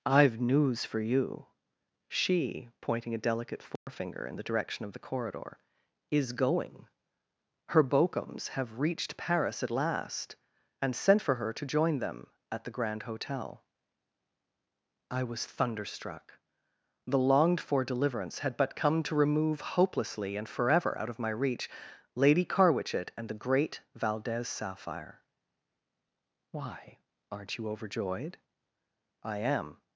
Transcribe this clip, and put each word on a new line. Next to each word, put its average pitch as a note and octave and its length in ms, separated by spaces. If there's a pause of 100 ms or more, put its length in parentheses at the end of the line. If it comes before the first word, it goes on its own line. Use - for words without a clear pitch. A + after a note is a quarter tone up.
"I've C3+ 360
news B2+ 420
for - 160
you. A2 480 (600)
She," C#3 640 (120)
pointing A#2 320
a A2+ 100
delicate A#2 380
forefinger - 640
in C#2 120
the G2 60
direction - 440
of G2+ 80
the - 120
corridor, - 520 (520)
"is C#3 220
going! C3 560 (840)
Her D#3 140
Bokums C3+ 680
have A#2 300
reached - 380
Paris C#3+ 440
at B2 80
last, C3+ 680 (440)
and C3 160
sent G#3 260
for C3+ 180
her A2+ 180
to - 100
join D3+ 340
them D#2+ 300 (240)
at A2+ 120
the A#2+ 60
Grand G#2+ 340
Hotel." A2+ 600 (1500)
I B2+ 120
was A#2 240
thunderstruck. - 920 (680)
The C3+ 120
longed C#3+ 420
for C3+ 220
deliverance B2 580
had C3 160
but C3+ 200
come D#3 280
to D#3 100
remove D3+ 460
hopelessly G#2+ 760
and G#2+ 120
forever C3+ 500
out G#2+ 100
of A#2 100
my A2 120
reach A#2+ 400 (440)
Lady D3 300
Carwitchet B2 720
and A#2 120
the A2 60
great C3 460 (140)
Valdez A2+ 520
sapphire. E2+ 760 (1300)
"Why, C#3 480 (320)
aren't G2+ 260
you A2 100
overjoyed? G#2+ 680 (840)
I G#2+ 160
am. G#2 400 (180)